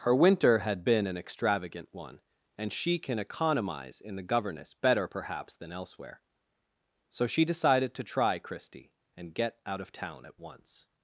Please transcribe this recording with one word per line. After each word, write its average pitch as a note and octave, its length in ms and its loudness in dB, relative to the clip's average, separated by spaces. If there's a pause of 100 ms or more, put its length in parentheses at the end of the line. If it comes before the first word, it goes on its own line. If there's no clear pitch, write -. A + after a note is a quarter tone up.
Her B2 140 4
winter C#3+ 440 6
had G#2 240 -2
been A2 260 4
an F2+ 100 -4
extravagant F2+ 720 -4
one, D#2 300 -14 (360)
and G#2+ 140 -4
she F3 260 -2
can B2+ 220 -4
economize G2 800 -2
in G2+ 160 -12
the F#2+ 60 -6
governess F#2 520 -2
better A2 340 2
perhaps F2 500 -8
than E2 160 -14
elsewhere; F2+ 500 -12 (880)
so - 160 -2
she D#3+ 200 2
decided C3 500 2
to B2+ 80 -8
try A2 340 0
Christie, - 560 -14 (220)
and F2 180 -12
get A#2 320 -4
out G2 160 -6
of F#2+ 100 -10
town C#2+ 360 -10
at - 120 -20
once. - 500 -18 (160)